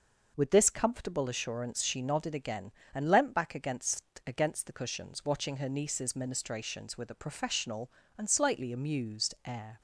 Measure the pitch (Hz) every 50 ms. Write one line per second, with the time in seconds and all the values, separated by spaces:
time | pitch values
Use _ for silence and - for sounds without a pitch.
0 | _ _ _ _ _ _ _ - 143 - - 202 214 - - - - 233 240 -
1 | - 208 175 156 135 123 120 - - 127 117 120 123 120 117 - - - - 131
2 | 127 131 147 156 - 165 151 147 - 127 110 101 92 101 - - - - - 135
3 | 143 156 185 226 285 254 - 170 160 - - 147 - 143 123 120 - - - -
4 | _ _ _ - _ - 120 - 156 156 160 - - - - - 127 117 - -
5 | 90 92 92 - - 143 143 139 - 147 139 135 139 131 135 143 147 147 - -
6 | 135 123 - 135 127 127 127 - - - 120 110 110 - - 101 107 110 - -
7 | 120 - 110 _ - - - - - 247 - - - 127 110 110 120 - _ -
8 | _ _ _ - 214 202 - - 285 285 - - 131 120 120 123 139 151 151 139
9 | 120 110 107 107 - - - _ _ - 120 117 107 110 113 -